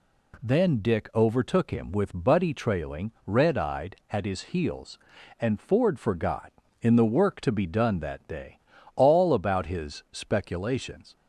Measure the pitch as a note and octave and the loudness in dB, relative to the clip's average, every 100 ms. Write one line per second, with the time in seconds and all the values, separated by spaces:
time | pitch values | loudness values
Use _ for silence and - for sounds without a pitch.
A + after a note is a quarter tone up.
0 | _ _ _ - A2 C#3+ F#3 B2+ G2+ A2 | _ _ _ -14 0 2 4 2 2 0
1 | - A2+ A2+ A#2+ B2+ F#3 - D#2 B1+ G2+ | 0 2 2 2 0 0 0 -8 -4 -4
2 | G2 F#2 G2+ E3 F3+ B2 - F#2+ C#2+ D2 | -4 -2 2 2 2 -2 -2 -2 -4 -8
3 | G#2+ _ - A2 E3 B2 D2+ C#2 F2 - | -8 _ -2 2 2 0 -4 -6 -10 -14
4 | _ G#2+ G2+ F#2 - F3+ C#3 C2 C2+ - | _ -6 -4 -8 -6 -4 -4 -6 -14 -20
5 | _ - - - A#2 G#2 - G#3+ A#3+ C3+ | _ -20 -20 -4 -2 -2 0 2 2 0
6 | - E2+ F#2+ D2+ - _ _ _ A#2 A#2 | -4 -2 -4 -4 -10 _ _ _ 4 6
7 | A2+ B2 G3 - - G#2 F2+ F#2+ A#2 F#2 | 6 4 0 0 -2 -2 -2 0 0 0
8 | D2 C#2 - D2+ C2 _ _ - - - | -4 -10 -12 -12 -12 _ _ -20 -12 4
9 | C3+ E3+ F#3 A#2+ G2 F#2+ F2 F2+ D2+ - | 6 6 4 2 0 -2 -2 -6 -6 -12
10 | _ - - G#2 - F2+ G#2 C3 - - | _ -18 -4 -4 -2 -6 -4 -4 -6 -16
11 | - _ | -20 _